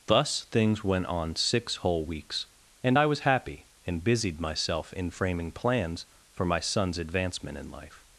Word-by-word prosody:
Thus - - +4
things 110 -1 +2
went 95 -2 +1
on 80 -2 -3
six 120 -1 +2
whole 85 -4 0
weeks, 80 -2 -5 0.4
and 125 +1 +5
I 145 +2 +7
was 150 -1 +1
happy, 135 -4 +1 0.2
and 85 -2 -4
busied 105 -9 +1
myself 80 -1 -2
in 90 -3 -5
framing 85 -3 -3
plans 85 -10 -1 0.3
for - - -3
my 85 -1 +1
son's 90 0 0
advancement 90 +2 -3
in - - -12
life. - - -17
90 Hz, 170 wpm, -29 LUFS, 85-110 Hz, 0.4 s, I